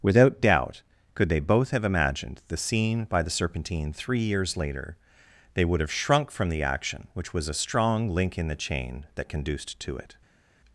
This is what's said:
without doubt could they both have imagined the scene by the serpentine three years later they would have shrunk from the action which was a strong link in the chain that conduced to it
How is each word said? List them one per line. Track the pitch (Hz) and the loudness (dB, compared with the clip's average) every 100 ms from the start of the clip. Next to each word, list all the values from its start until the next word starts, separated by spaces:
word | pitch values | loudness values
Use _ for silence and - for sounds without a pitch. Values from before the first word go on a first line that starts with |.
without | 101 104 131 - | 6 8 8 6
doubt | 107 80 62 - _ _ _ | 4 4 2 -10 _ _ _
could | - 92 | 0 2
they | 80 | 2
both | 76 110 135 | 4 2 2
have | 127 | -2
imagined | 104 92 71 69 - - _ | 0 2 2 0 -10 -14 _
the | 82 | -8
scene | - 113 110 113 | -2 0 0 -2
by | 110 90 | 0 -2
the | 80 | 0
serpentine | - 87 85 80 85 76 | -2 -2 -4 -6 -4 -4
three | 76 - 123 | -6 -4 -2
years | 110 101 92 90 | 0 0 -2 -2
later | 73 69 - - _ _ - _ _ | -4 -6 -10 -16 _ _ -20 _ _
they | - | 0
would | 85 87 | 2 2
have | 76 | 0
shrunk | - - 147 147 | -2 2 2 2
from | - 92 | -4 -2
the | 80 | 0
action | 69 67 - - - | -2 -2 -6 -10 -12
which | - - | -10 -6
was | 87 76 | -4 -4
a | |
strong | 73 - 123 113 110 113 | -4 -2 0 2 0 0
link | 85 92 - | 0 0 -2
in | 80 | -4
the | |
chain | 73 - 73 62 64 71 | -4 -4 -4 -4 -10 -12
that | - 69 | -10 -6
conduced | 76 73 71 - - | -4 -4 -6 -8 -12
to | - 67 | -10 -10
it | - - _ _ _ _ _ | -12 -20 _ _ _ _ _